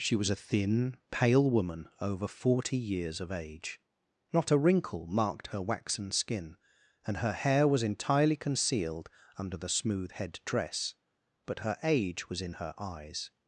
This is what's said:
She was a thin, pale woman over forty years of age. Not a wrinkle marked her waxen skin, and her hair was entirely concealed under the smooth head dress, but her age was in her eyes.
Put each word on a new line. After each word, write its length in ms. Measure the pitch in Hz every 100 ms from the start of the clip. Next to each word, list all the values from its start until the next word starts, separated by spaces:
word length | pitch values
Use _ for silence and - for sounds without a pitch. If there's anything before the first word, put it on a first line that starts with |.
She 140 | -
was 160 | 110 98
a 40 |
thin, 600 | 101 - 107 98 113 127 127 _
pale 360 | - 120 131 139
woman 400 | 117 90 82 80 _
over 260 | 101 95 101
forty 480 | - 127 127 -
years 460 | 131 110 92 85 80
of 100 | 90
age. 480 | 92 78 78 - - _ _ _ _ _
Not 160 | 170 -
a 80 | 147
wrinkle 480 | 156 185 - 85
marked 420 | 82 104 107 73 -
her 80 | 104
waxen 500 | 95 110 - - 98
skin, 460 | - - 110 82 87 _ _ _ _
and 120 | - 101
her 160 | 113
hair 340 | 98 139 135 147
was 160 | 139
entirely 520 | 110 104 - 139 151
concealed 760 | 151 143 139 - 120 82 80 - _ - -
under 200 | 98 87
the 120 | 90
smooth 440 | - 113 98 90
head 280 | - 92 -
dress, 500 | - 120 80 - - - _ _ _ _
but 140 | - -
her 180 | 107 -
age 460 | 160 147 92 87 -
was 120 | 87
in 140 | 90
her 200 | 85 82 -
eyes. 520 | 101 82 76 - - _